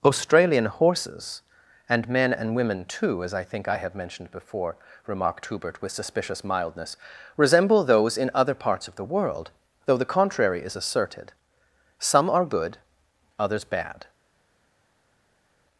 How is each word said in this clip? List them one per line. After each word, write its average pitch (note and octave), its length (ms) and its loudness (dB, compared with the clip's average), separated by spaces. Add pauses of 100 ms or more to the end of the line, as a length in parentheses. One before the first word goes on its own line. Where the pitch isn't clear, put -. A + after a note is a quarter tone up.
"Australian C#3+ 600 6
horses - 760 -2 (440)
(and A#2 220 0
men B2+ 240 2
and A2 220 -2
women G#2 300 -2
too, G#2 380 -4
as F2+ 120 -6
I F#2 80 -4
think G2+ 240 -8
I G2+ 100 -2
have F2+ 160 -8
mentioned F2+ 380 -12
before)," F2+ 440 -8 (300)
remarked F#2+ 400 -4
Hubert F2 340 -8
with F#2+ 120 -8
suspicious - 520 -8
mildness, E2+ 540 -6 (400)
"resemble F3 480 6
those A2+ 340 4
in B2+ 160 -2
other C3 220 2
parts - 320 -4
of - 80 -18
the G2+ 80 -8
world, C#3+ 480 -4 (380)
though C3 100 6
the B2 80 0
contrary B2 580 0
is F#2+ 120 -10
asserted. - 580 -6 (640)
Some D#3+ 320 2
are F3 160 2
good, F2+ 320 -4 (640)
others G#2 240 -2
bad. - 420 -8 (1700)